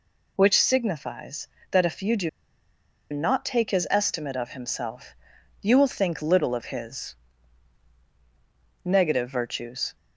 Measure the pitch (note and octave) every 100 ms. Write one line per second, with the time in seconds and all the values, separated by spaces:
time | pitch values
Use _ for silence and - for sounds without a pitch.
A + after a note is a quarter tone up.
0 | _ _ _ - G3 - - B3+ A#3 F3+
1 | - A#2+ - D3 - _ - F#3+ F3 -
2 | G3 A3+ F3 _ _ _ _ _ _ _
3 | _ D3 E3 C4 - A#3+ A3 F#3+ F3+ G#3
4 | G3+ - D3 B2+ B2 C3 A#2+ - A#2 B2
5 | - - - - _ _ G3 C4 C#4 -
6 | F#3 D#3+ D3+ F3+ C#3+ A#2+ - B2+ A#2 C3+
7 | - - _ _ _ _ _ _ _ _
8 | _ _ _ _ _ _ _ _ F3+ F#3+
9 | E3 C3 B2 C3 A#2+ - A#2+ B2+ - -
10 | _